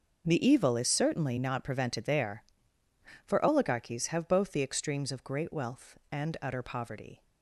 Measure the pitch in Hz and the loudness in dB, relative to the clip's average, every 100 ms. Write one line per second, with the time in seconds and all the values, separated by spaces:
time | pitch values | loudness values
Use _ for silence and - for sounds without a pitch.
0 | _ _ 165 170 240 285 147 117 123 - | _ _ 2 4 6 6 6 2 0 2
1 | 262 - 143 120 131 131 - 131 123 120 | 2 2 0 0 -2 -2 -2 -2 -2 -2
2 | 110 147 107 101 _ _ _ _ _ _ | 0 0 0 -6 _ _ _ _ _ _
3 | - - - 202 - 302 185 120 - 117 | -20 -20 -2 2 4 4 2 -2 -4 -6
4 | - 165 165 185 202 151 135 - - 143 | -4 -4 2 2 2 -2 -2 -4 -4 -4
5 | 139 131 - 139 165 160 120 131 - - | -4 -8 -6 -6 -4 -4 -6 -8 -18 -20
6 | _ 147 156 - 135 127 - 127 117 110 | _ -6 -6 -6 -6 -6 -6 -8 -8 -10
7 | - - _ _ | -14 -20 _ _